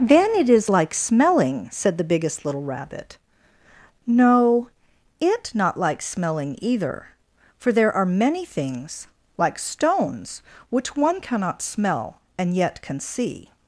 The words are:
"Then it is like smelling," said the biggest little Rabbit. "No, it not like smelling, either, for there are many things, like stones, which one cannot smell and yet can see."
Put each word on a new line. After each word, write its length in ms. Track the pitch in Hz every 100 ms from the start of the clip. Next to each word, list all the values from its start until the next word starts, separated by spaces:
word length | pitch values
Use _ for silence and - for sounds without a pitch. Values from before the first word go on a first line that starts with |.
"Then 280 | 233 302 403
it 180 | 440 247
is 220 | 233 208
like 260 | 190 160
smelling," 720 | - - 226 320 349 131 131 98
said 240 | - 202 170
the 80 |
biggest 400 | 165 165 160 -
little 180 | 151 139
Rabbit. 540 | 143 127 139 - - - _ _ _ _ _ - - _ -
"No, 640 | 240 247 247 240 240 240 _ _ _ _ _
it 320 | 330 466 -
not 240 | 214 180 -
like 240 | 170 147
smelling, 560 | - - 170 156 143 131
either, 460 | 214 247 147 - - _ _ _ _ _
for 160 | 247
there 180 | 226 220
are 140 | -
many 400 | 190 180 247 349
things, 640 | 349 - 135 127 143 - - _ _ -
like 220 | 165 -
stones, 840 | - - 311 381 185 110 90 - _ - _
which 260 | 247 254
one 260 | 285 302 370
cannot 400 | - 233 180 -
smell 600 | - - 202 143 110 _ _ -
and 180 | 180
yet 260 | 180 175 -
can 200 | - 139
see." 500 | - - 220 92 87 _